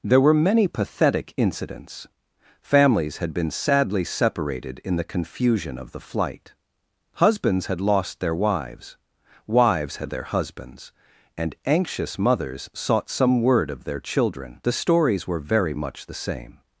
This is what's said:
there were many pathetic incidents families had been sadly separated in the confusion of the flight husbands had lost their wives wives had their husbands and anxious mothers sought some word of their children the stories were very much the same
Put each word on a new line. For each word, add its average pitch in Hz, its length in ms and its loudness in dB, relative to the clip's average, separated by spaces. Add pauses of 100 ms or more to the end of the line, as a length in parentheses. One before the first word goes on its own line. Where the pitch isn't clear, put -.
there 120 180 6
were 147 120 6
many 185 340 4
pathetic - 680 0
incidents 80 680 -4 (520)
families 117 580 2
had 82 180 -4
been 82 160 -2
sadly 110 520 0
separated 69 800 -4
in 92 120 -2
the 85 80 -2
confusion 87 720 -2
of 64 140 -12
the 69 80 -12
flight - 540 -6 (600)
husbands 127 540 2
had 92 120 -4
lost 98 400 0
their 82 160 -2
wives 82 640 -4 (500)
wives 107 500 2
had 71 160 -6
their 65 140 -6
husbands 64 680 -6 (460)
and 82 160 -2 (100)
anxious 143 540 -2
mothers 85 560 -2
sought - 340 0
some 127 320 2
word 113 300 4
of 65 140 -8
their 71 160 -4
children 67 640 -2
the 120 100 0
stories 151 540 2
were 87 120 -2
very 80 340 0
much 69 340 -6
the 80 80 -12
same 60 460 -8 (200)